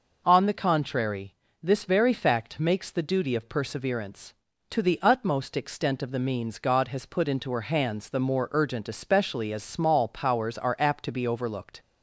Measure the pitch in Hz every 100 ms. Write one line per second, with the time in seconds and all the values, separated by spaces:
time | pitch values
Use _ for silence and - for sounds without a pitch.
0 | _ _ 170 185 202 202 190 156 143 135
1 | 107 101 98 _ _ _ 160 208 - 190
2 | 240 233 151 117 - - 165 185 - -
3 | 156 190 147 117 - 151 135 139 131 120
4 | 101 - - _ _ _ _ - 180 165
5 | 196 254 190 139 - 143 - - 151 135
6 | 127 131 131 123 113 - 135 127 135 135
7 | - - 151 135 135 120 107 156 127 107
8 | - 131 131 131 123 156 143 123 107 107
9 | - 196 196 127 107 107 - - 160 151
10 | 113 - 139 120 110 - 123 - 147 143
11 | - 127 120 117 120 101 - - _ _